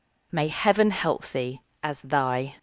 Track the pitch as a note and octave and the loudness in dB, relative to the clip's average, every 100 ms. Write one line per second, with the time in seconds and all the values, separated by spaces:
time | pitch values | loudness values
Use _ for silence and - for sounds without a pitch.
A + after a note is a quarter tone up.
0 | _ _ _ E3 D#3 - G#3+ G3+ G#3+ F#3 | _ _ _ -2 -2 0 2 4 4 2
1 | E3 - - C#3 B2+ B2+ _ _ D3+ C#3+ | 0 -2 -2 -4 -4 -8 _ _ -6 -6
2 | C3+ C#3+ C3 B2+ C3+ - | 0 0 2 0 -4 -8